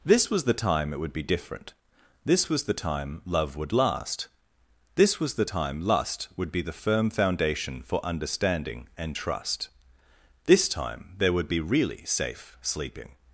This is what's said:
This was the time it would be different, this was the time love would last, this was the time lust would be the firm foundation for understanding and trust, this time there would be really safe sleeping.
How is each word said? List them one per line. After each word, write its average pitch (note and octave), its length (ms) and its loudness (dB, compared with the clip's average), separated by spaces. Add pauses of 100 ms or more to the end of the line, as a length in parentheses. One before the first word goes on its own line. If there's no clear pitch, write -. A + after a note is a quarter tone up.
This A#3 280 6
was F3+ 140 0
the A#2+ 80 4
time D2+ 400 2
it C#2+ 60 -6
would D2+ 140 -4
be D#2 100 -4
different, - 500 -4 (520)
this E3+ 240 2
was D3+ 140 0
the G#2 100 -2
time D2 520 -4
love D#2+ 300 0
would D2+ 160 -4
last, - 580 0 (680)
this G3+ 240 4
was D3+ 160 -2
the A2 100 2
time D#2 420 -2
lust - 420 0 (100)
would F2 120 -4
be F2 120 -2
the E2 100 -6
firm A2 380 2
foundation E2 760 0
for - 160 -2
understanding D2+ 920 -2
and E2 180 -6
trust, - 580 -6 (760)
this F#3+ 240 6
time B1 480 -6
there F#2+ 160 4
would F2 140 2
be E2+ 120 0
really F2 440 0
safe - 580 -6
sleeping. - 540 -8 (180)